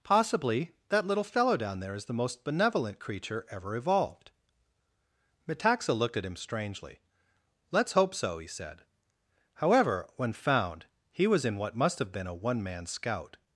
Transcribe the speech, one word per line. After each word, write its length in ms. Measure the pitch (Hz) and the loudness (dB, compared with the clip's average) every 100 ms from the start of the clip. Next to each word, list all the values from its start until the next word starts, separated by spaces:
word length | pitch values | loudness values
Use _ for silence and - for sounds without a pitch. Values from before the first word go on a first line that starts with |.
Possibly 720 | - 208 220 208 127 113 170 _ _ | 4 4 4 0 0 0 -2 _ _
that 160 | 208 | 0
little 180 | 190 202 | 2 -2
fellow 340 | 202 240 247 175 | 0 2 2 2
down 220 | 104 95 | -2 -4
there 160 | 95 | -6
is 100 | 101 | -8
the 80 | - | -4
most 300 | 117 123 - | -2 -2 -2
benevolent 560 | - 156 226 196 110 - | -4 2 2 2 -4 -6
creature 460 | - 101 - 110 - | -8 -8 -6 -8 -8
ever 260 | 98 95 | -10 -6
evolved." 560 | 113 143 196 147 - - _ _ _ _ _ _ _ _ _ _ _ - | -4 2 2 2 -6 -20 _ _ _ _ _ _ _ _ _ _ _ -10
Metaxa 500 | 156 220 240 - 117 | 0 2 2 0 2
looked 200 | 117 110 | 2 0
at 80 | |
him 100 | 92 | -6
strangely. 640 | 87 - 113 104 98 67 - _ _ _ _ _ _ _ | -8 -6 -6 -6 -8 -14 -18 _ _ _ _ _ _ _
"Let's 220 | 190 240 | 0 4
hope 200 | - 185 | 4 2
so," 260 | - 101 82 | 0 -4 -4
he 80 | 82 | -10
said. 360 | - 80 82 _ _ _ _ _ _ _ | -10 -10 -12 _ _ _ _ _ _ _
"However, 540 | - 160 254 175 92 - | -2 4 6 4 0 -4
when 180 | - 123 | -4 -2
found 520 | 107 - 131 92 78 - _ _ | 0 2 2 2 -6 -16 _ _
he 160 | - 202 | 0 4
was 180 | 190 | 4
in 120 | 123 101 | 2 0
what 180 | 104 | -4
must 240 | 113 160 - | 0 0 0
have 120 | 104 | -6
been 160 | 95 92 | -4 -6
a 60 | |
one 300 | 87 113 120 | -4 -2 -2
man 220 | 95 87 | -4 -6
scout. 520 | 85 - 120 98 - - _ | -8 -8 -4 -6 -8 -18 _